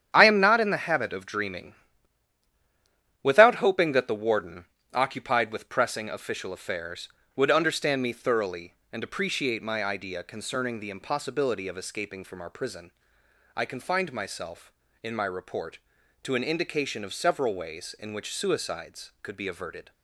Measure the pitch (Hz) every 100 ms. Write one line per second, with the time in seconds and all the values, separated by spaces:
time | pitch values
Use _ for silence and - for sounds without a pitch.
0 | _ 151 214 208 196 233 208 156 - 156
1 | 107 95 95 104 101 87 - - _ _
2 | _ _ _ _ _ _ _ _ _ _
3 | _ _ 135 135 226 208 196 190 165 131
4 | - 107 110 107 87 87 85 _ _ 123
5 | 135 127 - 123 110 107 - - 117 -
6 | 110 98 - 110 98 90 - 90 85 87
7 | - _ _ - 143 151 160 - 151 135
8 | 123 117 - 113 101 87 85 _ _ 113
9 | 113 - 196 - 143 113 110 110 101 101
10 | 95 87 - 110 - 131 123 113 104 95
11 | - 147 143 127 135 98 92 90 - -
12 | 101 95 92 92 85 - 131 90 87 _
13 | _ _ _ _ _ - 120 127 - 180
14 | 180 123 95 - 85 85 - _ _ _
15 | 113 113 101 92 - 107 80 - _ _
16 | _ _ - 127 123 160 156 151 135 117
17 | 101 - 175 175 127 95 80 80 - -
18 | 107 104 - - 202 156 - 85 80 -
19 | - _ - 104 95 87 85 85 - _